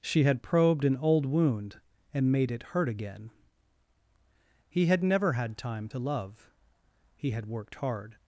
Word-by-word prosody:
She 155 Hz, -, +3 dB
had 140 Hz, -3 st, +3 dB
probed 165 Hz, -2 st, +4 dB
an 135 Hz, -1 st, +3 dB
old 155 Hz, 0 st, +3 dB
wound 130 Hz, -9 st, 0 dB, 0.3 s
and 130 Hz, -2 st, +2 dB
made 130 Hz, -2 st, +2 dB
it 120 Hz, 0 st, -6 dB
hurt 175 Hz, -3 st, -1 dB
again. 105 Hz, 0 st, -9 dB, 1.4 s
He 175 Hz, -1 st, +1 dB
had 185 Hz, +1 st, +4 dB
never 190 Hz, -2 st, +3 dB
had 120 Hz, -3 st, -4 dB
time 110 Hz, -2 st, -7 dB
to 130 Hz, +4 st, -8 dB
love. 115 Hz, -6 st, -6 dB, 0.6 s
He 140 Hz, -, -3 dB
had 115 Hz, -1 st, -5 dB
worked 110 Hz, -1 st, -9 dB
hard. 115 Hz, -5 st, -6 dB
130 Hz, 160 wpm, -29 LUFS, 110-155 Hz, 1.4 s, probed